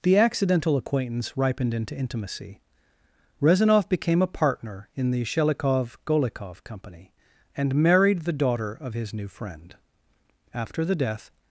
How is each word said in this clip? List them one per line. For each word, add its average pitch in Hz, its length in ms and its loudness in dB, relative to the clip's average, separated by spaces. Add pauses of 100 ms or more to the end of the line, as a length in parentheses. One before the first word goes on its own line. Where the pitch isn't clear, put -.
The 180 140 4
accidental 180 600 2
acquaintance 120 600 -2
ripened 131 380 0
into 113 220 -4
intimacy, 104 600 -6 (800)
Rezanov 196 480 4
became 170 340 2
a 185 60 2
partner 113 680 -4
in 127 160 0
the 123 120 0
Shelikov 135 800 0
Golikov 117 580 -2
Company, 95 480 -14 (440)
and 139 200 0
married 180 480 4
the 165 100 -2
daughter 120 400 0
of 127 200 -8
his 113 200 -4
new 104 140 -6
friend. 87 480 -12 (760)
After 120 300 -6
the 180 120 0
death 117 360 -4 (180)